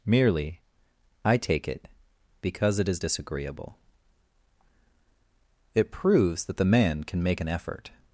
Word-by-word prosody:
Merely, 95 -9 +3 0.6
I - - +5
take - - -2
it, - - -8 0.5
because 105 0 0
it 100 - +1
is 90 -3 -1
disagreeable." 70 -2 -5 2.0
"It 110 - +3
proves 185 - +3
that - - -9
the 95 0 +3
man 85 -10 +4
can 90 +1 -4
make 90 -1 0
an 80 - -5
effort." 85 +1 -7
90 Hz, 125 wpm, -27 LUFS, 80-105 Hz, 2.0 s, I